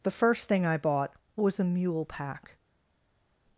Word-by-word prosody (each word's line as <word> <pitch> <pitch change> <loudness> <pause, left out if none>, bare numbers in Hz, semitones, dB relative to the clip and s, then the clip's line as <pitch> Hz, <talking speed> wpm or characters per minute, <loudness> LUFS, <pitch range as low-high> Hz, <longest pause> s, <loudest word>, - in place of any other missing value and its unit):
The 195 - +1
first 230 +3 +3
thing 195 -4 +3
I 160 -1 +2
bought 145 -3 0 0.2
was 200 -2 +1
a - - +3
mule 175 -3 0
pack. 140 -3 -10
180 Hz, 150 wpm, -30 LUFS, 155-195 Hz, 0.2 s, first